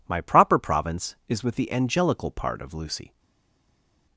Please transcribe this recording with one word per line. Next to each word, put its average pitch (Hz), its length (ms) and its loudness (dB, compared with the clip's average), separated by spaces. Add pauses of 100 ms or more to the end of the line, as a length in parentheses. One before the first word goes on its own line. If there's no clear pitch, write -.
My 85 140 -2
proper 165 380 6
province 82 560 -2 (120)
is 113 160 -4
with 120 120 -2
the - 160 -2
angelical 127 600 0
part 60 300 -6
of 67 120 -12
Lucy. 80 400 -10 (1040)